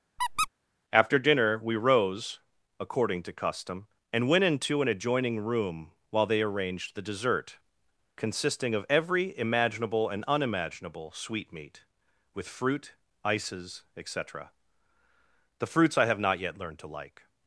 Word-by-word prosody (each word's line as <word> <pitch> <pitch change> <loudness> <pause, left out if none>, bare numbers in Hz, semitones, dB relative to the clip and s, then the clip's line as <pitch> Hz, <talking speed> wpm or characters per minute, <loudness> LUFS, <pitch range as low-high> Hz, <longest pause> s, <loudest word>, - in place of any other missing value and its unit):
After 110 +6 +7
dinner 130 -6 +5
we 115 0 -2
rose, 110 -3 +2 0.4
according 90 - -1
to - - -11
custom, 95 +3 -6 0.3
and 120 +3 +2
went 185 +4 +7
into 145 -3 +2
an 140 - +1
adjoining 120 +2 0
room 105 -8 -3 0.2
while 110 -1 +3
they 110 0 +2
arranged 95 -4 -3
the 105 - -8
dessert, 100 0 -2 0.6
consisting 125 +2 -1
of 105 -2 -2
every 180 +6 +2
imaginable 115 -1 +1
and 100 +1 -6
unimaginable 95 - -2
sweetmeat, 85 -9 -9 0.5
with - - -9
fruit, 130 +3 -3 0.3
ices, 95 -4 -3
et - - -13
cetera. - - -8 1.1
The - - -3
fruits 165 -2 +4
I - - +7
have 115 -2 +1
not 95 -3 +2
yet 90 0 -5
learned 85 -5 -11
to - - -14
like. 75 -2 -14
110 Hz, 135 wpm, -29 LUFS, 95-130 Hz, 1.1 s, After